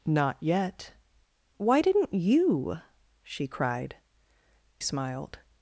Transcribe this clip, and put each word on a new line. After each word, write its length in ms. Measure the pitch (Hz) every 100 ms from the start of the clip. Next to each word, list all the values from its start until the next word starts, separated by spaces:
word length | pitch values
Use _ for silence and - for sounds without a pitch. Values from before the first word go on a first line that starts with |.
"Not 340 | - 151 139 131
yet," 560 | 151 185 185 - - - _ _ _ _ _ _
why 240 | 208 269
didn't 320 | 381 392 359
you?" 680 | 196 175 285 359 160 127 165 - _ _ _
she 240 | - - 139
cried. 520 | - 127 120 135 - _ _ _ _ _ _ _ _
"Smiled. 580 | - 139 131 131 151 - _ _